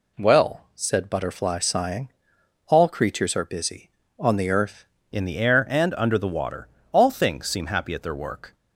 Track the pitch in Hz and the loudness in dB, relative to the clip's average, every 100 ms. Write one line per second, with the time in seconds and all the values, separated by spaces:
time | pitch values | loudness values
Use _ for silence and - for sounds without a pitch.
0 | _ - 104 147 - - _ - - 98 | _ 0 6 6 4 -4 _ -10 -2 -2
1 | 90 95 92 - 95 87 - 90 90 98 | -2 -4 -4 -4 -4 -2 -2 -2 -4 -6
2 | 135 _ _ _ _ _ _ 160 170 - | -10 _ _ _ _ _ _ 4 4 2
3 | 107 - 92 95 85 87 - 92 _ _ | 0 0 -2 -2 -4 -6 -6 -10 _ _
4 | _ - 139 101 92 95 101 - _ _ | _ -2 0 2 0 0 -2 -8 _ _
5 | _ 104 92 80 117 127 - 143 175 - | _ -6 -4 -2 2 2 2 0 0 0
6 | 113 110 98 82 65 - - _ _ 175 | 0 0 -2 -4 -6 -8 -18 _ _ 4
7 | 262 - 131 69 - 98 80 95 - 80 | 4 2 -2 -2 -6 -6 -2 -4 -4 -6
8 | 85 71 73 - - _ _ | -6 -6 -8 -12 -16 _ _